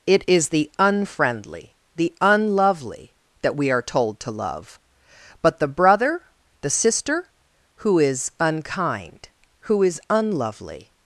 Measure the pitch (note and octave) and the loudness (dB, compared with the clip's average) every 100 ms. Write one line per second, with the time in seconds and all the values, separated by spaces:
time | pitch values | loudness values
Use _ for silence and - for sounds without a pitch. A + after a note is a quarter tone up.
0 | - F#3+ - F3+ F3 D#3 D3+ - G3 G3+ | 2 0 4 2 2 -2 -2 0 2 2
1 | G3+ - C#3 A#2 F#2+ E2 - _ _ - | -4 0 0 -2 -10 -16 -18 _ _ -4
2 | E3+ _ F#3+ G#3 G#3+ G3 G3 F3 A#2+ - | -4 _ 2 4 2 2 2 0 -8 -14
3 | - _ _ _ C#3 C#3+ C#3 B2+ - C#3+ | -18 _ _ _ -2 0 0 0 0 -2
4 | A2+ G#2 - G#2+ G2 D2+ - - _ _ | -2 -4 -10 -6 -6 -8 -14 -20 _ _
5 | _ - - - E3 - C#3+ C#3+ F#3 G#3 | _ -20 -20 0 0 0 -4 4 4 4
6 | C4 E4+ _ _ _ _ C#3+ - A3+ - | 2 -2 _ _ _ _ -6 0 0 0
7 | - D#4+ F4+ _ _ _ _ _ G#3+ F3 | -2 -4 -6 _ _ _ _ _ 0 4
8 | C#3+ C3 - _ D#3+ D#3 - D3+ C#3 A2 | 2 0 -8 _ -2 -2 -6 -6 -4 -4
9 | F2 - - _ _ _ - G#3 F#3 E3 | -10 -20 -20 _ _ _ -2 2 2 0
10 | _ G#3+ A3 E3+ A2+ - F2+ D2+ - _ | _ -2 0 -2 -4 -6 -14 -16 -18 _